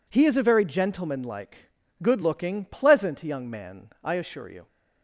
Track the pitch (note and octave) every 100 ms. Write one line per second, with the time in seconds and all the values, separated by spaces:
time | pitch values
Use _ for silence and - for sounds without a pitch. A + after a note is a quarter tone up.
0 | _ A#3+ D#4 B3 A3+ A3 F#3 D3 F#3+ F#3
1 | E3+ C3+ B2 G#2 G2 - _ _ _ _
2 | F3 B3 D#3+ D#3 F3 G#3 G3 - C#4 C#4+
3 | F#3+ C#3 D#3+ C#3 B2 A2 F2+ F#2+ G2+ _
4 | D#3 F3 E3 C#3+ G2+ F#2 - _ _ _